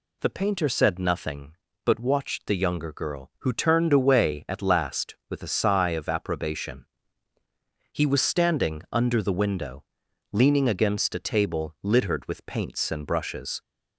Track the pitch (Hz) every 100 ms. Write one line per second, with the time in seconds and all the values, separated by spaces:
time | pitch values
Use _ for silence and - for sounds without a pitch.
0 | _ _ - - 202 202 147 - 113 90
1 | 90 87 - 71 71 - _ _ - 113
2 | 120 139 - - - 98 90 87 80 73
3 | 78 69 67 _ 131 120 165 165 170 143
4 | 131 131 85 73 - 98 95 87 69 -
5 | - - _ 92 85 - 110 98 90 82
6 | 78 80 - 80 78 78 - 67 - _
7 | _ _ _ _ _ _ _ _ _ -
8 | 147 135 - - 170 156 85 78 - 113
9 | 123 117 101 92 104 95 69 67 _ _
10 | _ _ _ 104 135 143 135 92 107 101
11 | - 90 - 107 101 80 78 _ 101 120
12 | 101 78 65 82 - 117 82 - - 78
13 | 73 82 - 67 65 - _ _ _